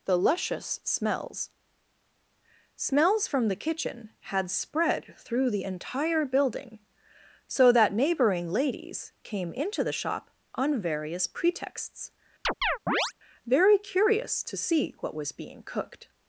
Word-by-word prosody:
The 185 -2 +3
luscious 305 - 0
smells - - -2 1.2
smells 355 +10 +3
from 250 -6 +1
the 195 - 0
kitchen 300 - -4
had 190 -2 -2
spread 315 - 0
through 250 +1 0
the 205 -2 -1
entire 285 - -1
building 260 -4 -1 0.7
so 255 -2 +7
that 225 -4 +5
neighboring 225 - +2
ladies 290 - -2
came 185 -5 -5
into 320 - -1
the - - -2
shop - - -4 0.2
on 275 -2 +1
various 165 +1 -1
pretexts, 345 +1 -3 1.4
very 375 - +7
curious 420 +4 +2
to - - -7
see 325 -5 +1
what - - -5
was 150 -2 -4
being - - -13
cooked. - - -7
260 Hz, 120 wpm, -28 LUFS, 200-330 Hz, 1.4 s, so